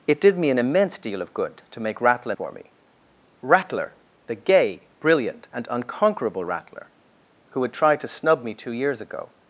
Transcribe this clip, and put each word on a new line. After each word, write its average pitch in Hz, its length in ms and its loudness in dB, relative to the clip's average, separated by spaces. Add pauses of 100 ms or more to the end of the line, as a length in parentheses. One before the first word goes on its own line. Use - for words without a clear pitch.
It 147 120 2
did 196 180 6
me 165 120 2
an 131 80 4
immense 151 400 2
deal 98 240 -6
of 87 120 -8
good 80 280 -6 (100)
to - 80 -16
make 110 220 -6
Rattler 120 340 2
for 92 200 -6
me - 220 -20 (680)
Rattler! 131 560 -2 (300)
the 117 80 -6
gay, 117 520 2 (120)
brilliant, 143 540 0
and 120 160 -8
unconquerable 120 760 -2
Rattler, - 460 -8 (580)
who 131 140 -2
had 120 100 -4
tried 151 280 4
to 123 60 -8
snub 156 360 0
me 110 120 -8
two - 160 -12
years 123 300 -4
ago. - 300 -12 (180)